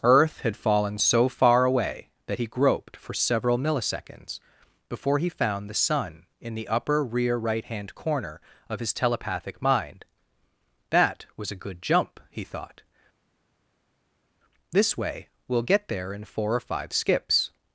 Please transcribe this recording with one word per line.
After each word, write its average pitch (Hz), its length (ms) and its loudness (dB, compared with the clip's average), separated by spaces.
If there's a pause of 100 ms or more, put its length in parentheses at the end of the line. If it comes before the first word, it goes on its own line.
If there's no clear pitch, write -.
Earth 135 360 4
had 110 180 -2
fallen 104 400 0
so 120 320 4
far 123 340 4
away 123 460 -2 (160)
that 101 140 -4
he 120 80 -2
groped 127 500 0
for - 160 -12
several 120 460 0
milliseconds 127 800 -4 (480)
before 139 300 -2
he 165 100 0
found 104 400 -2
the 98 60 -10
Sun 98 500 -2 (160)
in 113 140 -8
the 110 140 -6
upper 147 360 0
rear 120 320 0
right 113 300 -2
hand 104 280 -8
corner 104 460 -4 (300)
of 107 100 -4
his 113 140 -4
telepathic 107 680 -2
mind. 98 460 0 (840)
That 160 380 2 (100)
was 104 140 -6
a 95 120 -10
good 90 200 -8
jump, - 360 0 (120)
he 104 140 -8
thought. - 360 -10 (1900)
This 202 240 2
way 82 320 -4 (180)
we'll 120 160 0
get 185 240 0
there 95 260 -6
in 104 120 -10
four 107 280 -2
or 120 80 0
five - 320 -6
skips. - 600 0 (220)